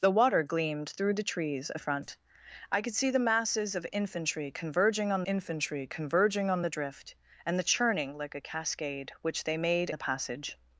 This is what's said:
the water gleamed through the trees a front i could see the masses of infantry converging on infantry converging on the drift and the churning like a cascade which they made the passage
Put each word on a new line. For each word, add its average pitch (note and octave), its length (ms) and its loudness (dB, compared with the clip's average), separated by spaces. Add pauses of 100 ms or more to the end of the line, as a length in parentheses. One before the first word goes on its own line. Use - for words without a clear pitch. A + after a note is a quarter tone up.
the G3 80 6
water G#3 320 6
gleamed D3+ 480 0
through G3+ 280 0
the G#3 80 0
trees D3+ 520 -2
a - 40 -6
front - 380 -4 (540)
i G3+ 100 0
could A3 140 -4
see C4+ 160 2
the B3+ 80 2
masses A3 560 2
of F3 180 -2
infantry E3 600 -2
converging G3+ 600 2
on F#3 140 0
infantry D#3+ 640 -2
converging G3 640 2
on F3+ 120 2
the E3+ 80 0
drift C#3+ 440 -6 (300)
and F3 140 0
the F3+ 60 0
churning D#3+ 520 2
like D3 180 -6
a C#3+ 60 -6
cascade C#3+ 800 -6
which - 240 -2
they D#3+ 140 0
made F3 340 2
the D3+ 60 -4
passage C3+ 600 -4 (220)